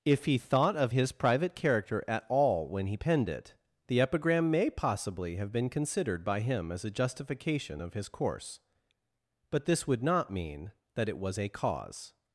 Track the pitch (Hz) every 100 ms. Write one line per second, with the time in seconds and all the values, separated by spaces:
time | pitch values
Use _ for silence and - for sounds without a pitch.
0 | - 143 - 127 - 131 160 156 127 127
1 | 127 - 127 127 180 - 156 113 - 107
2 | - 110 - 131 139 87 71 98 98 104
3 | 160 160 98 65 - _ _ _ - 123
4 | 131 175 165 165 165 160 262 - 139 101
5 | - 92 87 87 101 117 123 147 147 -
6 | 147 87 98 101 117 123 82 90 110 101
7 | 127 - 139 135 175 151 - 76 85 104
8 | 98 - 123 60 - - _ _ _ _
9 | _ _ _ _ _ 147 143 170 - 123
10 | 135 175 - 95 82 73 98 _ _ -
11 | 107 85 95 95 101 - 123 73 50 -
12 | - _ _